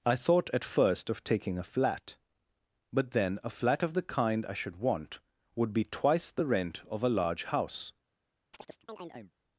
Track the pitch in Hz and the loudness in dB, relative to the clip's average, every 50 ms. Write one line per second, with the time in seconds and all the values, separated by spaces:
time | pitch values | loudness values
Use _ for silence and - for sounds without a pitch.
0 | _ 120 123 127 - - 170 180 170 - - 123 - - - 147 127 98 90 - | _ 2 2 4 4 4 4 4 4 0 -4 -4 -4 0 2 4 4 6 4 2
1 | - - 113 - _ - 117 104 - 98 90 90 90 - - 131 131 120 - - | 0 -4 -6 -6 _ 0 0 0 0 -2 -4 -4 -6 -4 0 0 2 2 0 -2
2 | _ - - _ _ _ _ _ _ _ _ _ _ _ _ _ _ _ - 131 | _ -16 -18 _ _ _ _ _ _ _ _ _ _ _ _ _ _ _ -2 -2
3 | 131 123 - 117 98 92 95 101 - 120 - - - 120 135 - 175 160 160 185 | -2 2 2 2 2 2 0 -4 -6 -10 -6 0 2 2 2 2 0 -2 -2 -4
4 | 175 - - 139 120 110 110 110 107 - 104 - - 104 85 90 107 131 110 78 | -4 -2 -2 0 2 2 0 0 -2 -4 -6 -6 -6 -8 -6 -2 0 0 0 0
5 | 76 - - - _ _ _ _ _ _ _ 117 117 110 101 113 107 _ - - | -4 -10 -16 -20 _ _ _ _ _ _ _ -2 -2 2 2 0 0 _ -4 0
6 | - 139 160 170 - - - - 160 139 120 95 90 87 85 - - - 110 104 | 2 4 4 2 0 -4 -2 -2 2 2 2 2 2 -2 -6 -10 -10 -8 -4 -2
7 | 117 127 117 98 87 85 87 - - - - 135 95 - - - - - _ _ | 0 2 2 2 2 0 -2 -4 -4 -4 -2 -2 -2 -4 -6 -10 -10 -10 _ _
8 | _ _ _ _ _ _ _ _ _ _ - - - - - _ _ - 220 - | _ _ _ _ _ _ _ _ _ _ -20 -18 -18 -18 -18 _ _ -18 -14 -14
9 | 180 165 - 120 107 87 _ _ _ _ _ | -14 -14 -12 -14 -16 -16 _ _ _ _ _